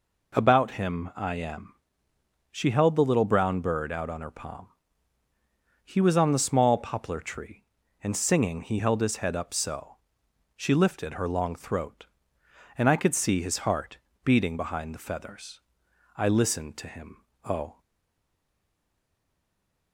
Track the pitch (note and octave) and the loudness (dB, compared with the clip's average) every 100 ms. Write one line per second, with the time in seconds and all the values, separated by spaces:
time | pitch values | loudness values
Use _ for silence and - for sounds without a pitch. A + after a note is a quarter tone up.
0 | _ _ _ - A#2 B2+ A#2+ - F#2+ F2 | _ _ _ 2 6 4 2 -4 -4 -4
1 | F2 - F#2+ F2 E2 D#2 - _ _ _ | -8 -8 -6 -6 -8 -10 -16 _ _ _
2 | _ _ _ _ _ - D3+ A#2+ D#3+ D#3 | _ _ _ _ _ -2 0 4 4 4
3 | C3+ A#2+ G#2 G#2 F#2+ F#2 F2 D#2+ D2+ E2 | 4 4 4 4 2 0 -2 -2 -4 -6
4 | D#2+ D#2+ D#2 - D#2 - F#2 _ _ _ | -6 -8 -12 -14 -14 -14 -18 _ _ _
5 | _ _ _ _ _ _ _ _ _ F#3+ | _ _ _ _ _ _ _ _ _ 2
6 | F#3 E3+ D#3 C#3 - C3 B2 A#2+ - A2+ | 4 6 4 2 2 4 4 4 -2 -10
7 | - D#2+ - - D2 - _ _ _ _ | -6 -8 -8 -12 -14 -18 _ _ _ _
8 | G#2 G2+ - F3 G2 E2 - G#2+ A2 A2 | -4 -2 2 2 2 -2 -4 -2 0 0
9 | A2 - F2+ E2+ F2 - - C#2+ - - | 0 -2 -4 -4 -6 -6 -6 -8 -12 -20
10 | _ _ _ _ _ _ - C#3+ F#3 - | _ _ _ _ _ _ 0 4 4 0
11 | D#2 D#2 F2 F2+ F2 E2+ - F#2+ D2 _ | -12 -4 -2 0 -2 -6 -4 -4 -4 _
12 | - _ _ _ _ - - - A#2+ C3 | -20 _ _ _ _ -20 -16 2 2 4
13 | F3 - - F#2 F2+ - - D#2+ - - | 2 0 0 0 0 -4 -2 -2 -4 -20
14 | _ _ - B2 F#2+ E2 D#2+ E2+ D#2 D#2+ | _ _ 2 2 2 -4 -6 -6 -8 -12
15 | - E2 - - - - _ _ _ _ | -8 -10 -10 -18 -20 -20 _ _ _ _
16 | _ - G#2 G#2+ A#2 - D#2 - E2 F2 | _ -2 2 4 2 -2 -8 -14 -16 -16
17 | D#2 - _ _ - F2 D2 - _ _ | -18 -20 _ _ -4 -4 -4 -12 _ _
18 | _ _ _ _ _ _ _ _ _ _ | _ _ _ _ _ _ _ _ _ _
19 | _ _ _ _ _ _ _ _ _ | _ _ _ _ _ _ _ _ _